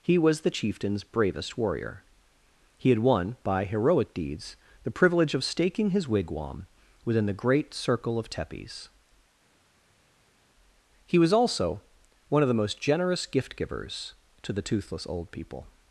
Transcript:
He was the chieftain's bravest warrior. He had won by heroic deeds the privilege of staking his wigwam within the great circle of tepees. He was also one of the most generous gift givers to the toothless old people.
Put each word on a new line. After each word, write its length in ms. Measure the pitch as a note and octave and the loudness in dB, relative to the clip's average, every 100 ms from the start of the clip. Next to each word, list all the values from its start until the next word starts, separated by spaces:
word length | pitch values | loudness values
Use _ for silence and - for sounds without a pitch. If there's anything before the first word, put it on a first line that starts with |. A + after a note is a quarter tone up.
He 160 | - F3 | 2 4
was 240 | D#3+ D3+ | 4 4
the 100 | F3+ | -2
chieftain's 520 | - A2 - G2+ G2+ | -2 -4 -2 -4 -4
bravest 540 | - A#2 G2+ D2 - - | -4 0 0 0 -8 -4
warrior. 460 | G#2+ C#2 A1 F#2 _ _ _ _ _ _ _ _ | -2 -2 -6 -12 _ _ _ _ _ _ _ _
He 120 | C3 | 2
had 100 | A2 | 4
won 380 | A#2+ A2 F2+ B2 | 4 2 0 -4
by 220 | G#2+ F#2+ | -2 -2
heroic 480 | F#2 G#2+ B2+ E3+ G#2 | 0 0 2 2 0
deeds 440 | - D2 D2 - - _ - | -4 -6 -8 -12 -20 _ -10
the 80 | B2+ | -10
privilege 440 | - F3+ E3+ D#3 | 2 4 4 2
of 80 | C#3 | 0
staking 480 | - - F3+ - G#3 | -2 -2 -2 0 0
his 160 | G3 D3 | 0 0
wigwam 580 | G#2 E2+ D2+ C#2+ - F2+ _ _ _ | 0 0 -6 -6 -10 -14 _ _ _
within 220 | - A2+ G#2 | 0 2 2
the 60 | |
great 400 | G2 A#2+ C#3+ D3+ | 0 2 2 0
circle 440 | - - A#2+ A#2+ A#2 | -6 -2 0 0 -4
of 100 | A2+ | -6
tepees. 640 | - D#2 A1 G1+ - - _ _ _ _ _ _ _ _ _ _ _ _ _ _ _ _ _ _ _ _ _ _ | -8 -8 -10 -14 -18 -20 _ _ _ _ _ _ _ _ _ _ _ _ _ _ _ _ _ _ _ _ _ _
He 120 | F3 | 4
was 140 | E3 | 6
also 500 | G#3+ B3 - F2 G#2 _ _ _ _ _ | 4 2 0 -2 -2 _ _ _ _ _
one 120 | D3 | 2
of 60 | C#3 | 4
the 140 | A#2 | 2
most 180 | G#2 - | 0 -2
generous 460 | - D#3 F3+ F3+ - | 0 0 0 -2 -2
gift 300 | C3+ - - | -2 -4 -8
givers 580 | - A1+ - - - - _ _ | -8 -8 -10 -12 -14 -18 _ _
to 120 | - | -6
the 80 | G2+ | -6
toothless 440 | - G#2+ - D#2+ - | -2 -4 -4 -10 -8
old 260 | F2 E2+ | -8 -8
people. 360 | - - C2 - _ _ | -12 -12 -14 -16 _ _